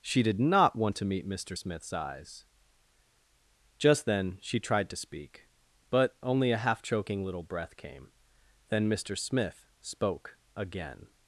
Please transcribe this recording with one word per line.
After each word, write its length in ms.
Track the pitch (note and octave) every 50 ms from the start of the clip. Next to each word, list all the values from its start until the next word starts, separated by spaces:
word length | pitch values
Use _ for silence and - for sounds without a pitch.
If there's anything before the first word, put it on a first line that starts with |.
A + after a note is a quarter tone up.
She 220 | - - - C3 A2+
did 160 | A2 G2+ G2
not 360 | B2+ D#3 F#3+ G3 F3 - -
want 200 | A2 A2 G#2 G2
to 80 | - G2+
meet 220 | G2 G2 F#2 -
Mister 280 | G2 F#2+ F#2 - -
Smith's 400 | F#2+ - - F#2 E2+ D#2+ - -
eyes 520 | G2 E2+ D#2 C#2 C2+ C2+ D2+ - - - - _ _ _ _ _ _ _ _ _ _ _ _ _ _ _ _ _ _ _ _ _ _ _ _ _ _
just 280 | _ - D3 D3+ - -
then. 320 | A#2 G#2 G2 F#2+ F#2 F2+ -
She 200 | - - - A#2
tried 280 | - - A2+ G#2 G2 -
to 60 | -
speak, 520 | - - _ - D#2 D2 - - - - _ _ _ _ _ _ _ _ _
but 240 | - B2+ C3 B2+ _ _
only 300 | - B2+ B2+ C3+ C3 B2
a 40 | A#2
half 240 | A2 A2+ A#2+ A2+ -
choking 440 | - - A#2+ G#2+ G2 - G#2 G2 F#2+
little 180 | F#2+ F2+ F2
breath 320 | E2+ D#2+ F#2 E2+ E2+ - -
came. 360 | - - D2 C2 C#2 - - _ _ _ _ _ _ _ _ _ _ _ _
Then 180 | G#2+ G#2+ G#2+
Mister 300 | G#2+ G#2+ G#2 - - G2+
Smith 500 | - - - C3 C3 A2 F2 - - - _ _ _
spoke 560 | - - - _ A2 G2+ F2 - _ - - _ _ _ _
again. 540 | - G#2 F2+ F2+ F#2+ E2 C#2+ A#1+ G1+ - - _ _ _